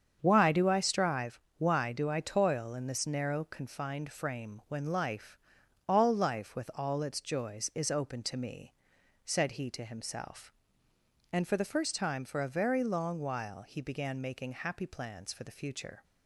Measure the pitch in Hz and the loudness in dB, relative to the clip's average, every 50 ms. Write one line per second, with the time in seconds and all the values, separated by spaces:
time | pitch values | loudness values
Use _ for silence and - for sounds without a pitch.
0 | _ _ _ _ - 170 208 220 180 160 156 180 180 190 190 196 190 - - - | _ _ _ _ 4 8 8 10 8 8 6 6 6 6 4 4 2 2 2 2
1 | 190 175 147 127 120 120 - - _ _ _ _ 156 170 170 147 120 120 120 131 | 2 2 2 0 -2 -4 -8 -14 _ _ _ _ 2 4 4 4 2 0 0 0
2 | 147 151 151 160 160 - - 202 196 185 143 120 113 113 120 127 127 131 131 - | 0 0 0 0 -2 2 4 6 6 6 4 2 -2 -4 -6 -4 -4 -2 -2 -2
3 | - 151 147 143 143 143 143 151 160 _ - - 139 120 - - 143 139 139 143 | -2 0 0 0 0 0 0 -2 -2 _ -8 -8 -8 -8 -6 -6 -4 -4 -4 -4
4 | 151 139 - - - 143 127 120 113 107 104 107 - _ 147 143 143 151 170 185 | -6 -8 -8 -4 -4 -4 -4 -4 -8 -10 -10 -12 -10 _ -6 -4 -2 0 0 0
5 | 170 127 107 104 - - - _ _ _ _ _ _ _ _ _ _ - 185 208 | 0 0 -2 -4 -8 -16 -20 _ _ _ _ _ _ _ _ _ _ 4 6 6
6 | 226 240 226 202 196 147 120 110 101 - - 131 123 - - - 139 139 139 147 | 6 6 6 4 4 2 2 -2 -6 -6 -6 -6 -6 -6 -6 -4 -2 0 0 0
7 | 151 139 - - _ - 165 135 120 107 104 110 - - _ 160 151 - 147 147 | -2 -2 -4 -6 _ -2 -2 -2 -2 -4 -6 -6 -6 -4 _ -2 -2 0 0 0
8 | 143 - - 120 113 - - 127 123 110 - - - - _ _ _ _ _ _ | -2 -2 -6 -6 -4 -4 -4 -4 -4 -4 -6 -10 -14 -18 _ _ _ _ _ _
9 | _ _ _ _ _ - - 180 151 131 113 120 139 123 - - 120 110 117 113 | _ _ _ _ _ -2 2 2 2 2 0 -4 -6 -6 -6 -8 -10 -8 -10 -8
10 | - - - 117 - - - - - - _ _ _ _ _ _ _ _ _ _ | -8 -6 -6 -6 -8 -8 -12 -16 -18 -20 _ _ _ _ _ _ _ _ _ _
11 | _ _ _ _ _ _ - 180 180 - 208 190 202 - - 302 320 - - - | _ _ _ _ _ _ -2 -2 2 2 2 0 0 0 0 0 0 0 -2 0
12 | 196 170 139 131 131 - - 147 139 135 135 165 202 240 262 262 247 226 196 170 | 0 0 0 -2 -4 -2 -2 -2 -2 0 0 0 2 2 2 2 2 2 0 0
13 | 165 170 175 165 147 139 127 123 113 104 98 92 113 - - 151 131 139 131 - | 0 -2 -2 -2 -2 -2 -2 -2 -4 -6 -8 -12 -14 -8 -8 -8 -6 -4 -4 -2
14 | 143 135 131 131 131 131 127 - 131 127 123 - - 170 175 - 185 175 - - | -2 -2 -2 -2 -4 -4 -4 -6 -8 -8 -8 -6 -6 -6 -4 -6 -8 -8 -6 -8
15 | 127 113 104 90 98 - - - 131 - - - - 143 131 - - - - - | -8 -8 -8 -10 -10 -10 -10 -10 -12 -14 -10 -8 -8 -6 -6 -6 -10 -10 -14 -16
16 | _ _ _ _ _ | _ _ _ _ _